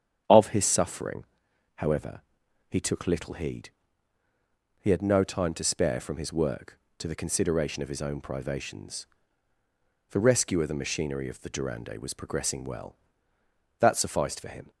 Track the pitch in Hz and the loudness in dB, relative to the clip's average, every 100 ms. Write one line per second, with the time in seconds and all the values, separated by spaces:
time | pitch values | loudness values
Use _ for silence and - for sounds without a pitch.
0 | _ _ - 110 104 107 - - 95 - | _ _ 10 10 10 0 2 2 0 -4
1 | - - - _ _ _ _ - 76 73 | -8 -8 -14 _ _ _ _ -4 0 0
2 | - - _ _ _ _ _ 95 - - | -2 -16 _ _ _ _ _ -4 -2 -2
3 | - 85 - 87 76 60 - _ _ _ | 0 -2 -4 -8 -6 -8 -14 _ _ _
4 | _ _ _ _ _ _ _ _ 107 90 | _ _ _ _ _ _ _ _ 2 2
5 | 101 98 95 - 85 80 82 - 82 62 | 4 4 2 0 -2 -2 -4 0 0 0
6 | - 76 76 78 76 50 - - _ _ | -6 -8 -4 0 0 -2 -12 -20 _ _
7 | 85 78 85 - 87 80 73 - 69 71 | -8 -6 -4 0 2 2 0 -4 -6 -6
8 | 71 71 - 67 67 69 - 50 50 - | -6 -6 -6 -8 -6 -6 -8 -14 -14 -14
9 | - _ _ _ _ _ _ _ _ _ | -16 _ _ _ _ _ _ _ _ _
10 | _ 98 120 120 - 90 76 73 73 - | _ 4 6 4 2 0 0 -2 -4 -4
11 | 76 69 65 - - - 65 57 58 55 | -2 -4 -6 -10 -10 -6 -6 -6 -10 -10
12 | 64 - - 73 - 67 65 58 - _ | -10 -10 -6 -4 -2 -6 -8 -8 -10 _
13 | _ _ _ _ _ _ _ _ 113 - | _ _ _ _ _ _ _ _ 4 6
14 | - 85 71 - - - - _ | -2 0 -2 -4 -12 -14 -18 _